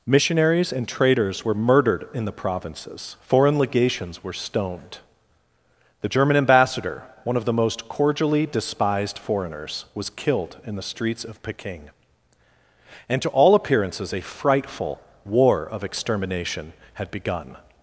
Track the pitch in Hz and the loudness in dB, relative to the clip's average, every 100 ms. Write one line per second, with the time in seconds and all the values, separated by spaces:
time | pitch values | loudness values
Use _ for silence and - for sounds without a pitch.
0 | - 135 - 165 160 170 180 131 113 - | 4 4 4 2 4 2 0 -4 -6 2
1 | 131 127 98 92 113 104 117 135 120 87 | 4 4 2 -2 -2 0 4 6 4 0
2 | - 123 104 - 98 92 82 - - 85 | -4 -6 -6 -4 -4 -4 -8 -12 -14 -16
3 | - - _ 131 143 147 127 123 123 - | -16 -20 _ 4 6 4 2 2 2 0
4 | 90 82 92 87 - 113 95 87 90 - | -10 -10 -12 -10 -6 -4 -4 -8 -14 -20
5 | _ _ _ _ _ _ _ _ _ _ | _ _ _ _ _ _ _ _ _ _
6 | 107 131 139 143 131 131 127 - 90 67 | -2 2 4 4 6 6 6 0 -6 -8
7 | - - 117 123 110 113 113 - - - | -16 -10 -2 -2 0 2 0 -2 -10 0
8 | 147 143 156 151 151 120 - - 104 101 | 0 2 2 2 0 -2 -4 -2 0 0
9 | 101 - - 101 90 76 78 - - 104 | -2 -8 -4 -2 -2 -8 -10 -12 -10 -10
10 | 101 - - 120 82 - 120 101 - - | -8 -4 0 0 -2 -10 -10 -8 -10 -4
11 | 113 113 110 107 - - 104 85 73 _ | -4 -4 -10 -12 -12 -10 -10 -12 -16 _
12 | _ _ _ _ _ _ _ _ _ - | _ _ _ _ _ _ _ _ _ -20
13 | - 131 160 135 160 202 - 123 95 - | -4 -2 0 4 6 6 4 0 0 -6
14 | 95 98 - - 147 139 - - 82 69 | -6 -6 -8 -4 0 0 -2 -8 -8 -8
15 | _ _ 101 113 131 92 76 107 98 - | _ _ -2 4 4 2 -4 -8 -8 -6
16 | - 104 95 92 87 - 80 - - - | -4 -4 -2 -4 -4 -8 -12 -18 -20 -12
17 | 98 101 101 87 65 60 _ _ | -10 -6 -6 -6 -8 -18 _ _